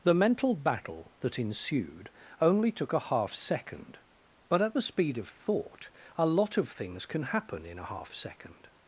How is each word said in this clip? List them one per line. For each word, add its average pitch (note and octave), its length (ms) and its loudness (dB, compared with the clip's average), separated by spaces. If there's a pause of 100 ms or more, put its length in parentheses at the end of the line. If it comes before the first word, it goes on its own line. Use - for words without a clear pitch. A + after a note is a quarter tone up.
The F3 120 6
mental A#3 400 4
battle A#2+ 640 -4
that - 180 -2
ensued G#2 720 -4 (300)
only G3+ 320 4
took - 200 -4
a D#3+ 80 2
half A2+ 340 0
second, - 680 -6 (500)
but F3 100 4
at A3 160 2
the C4+ 80 2
speed D3 380 0
of G2 100 -8
thought, - 640 -4 (260)
a E3 80 4
lot F3+ 320 2
of D#3+ 120 2
things F#2 360 -8
can D#3 200 -4
happen G2 420 -4
in F2 120 -10
a F2+ 60 -10
half - 300 -10
second. - 540 -14 (200)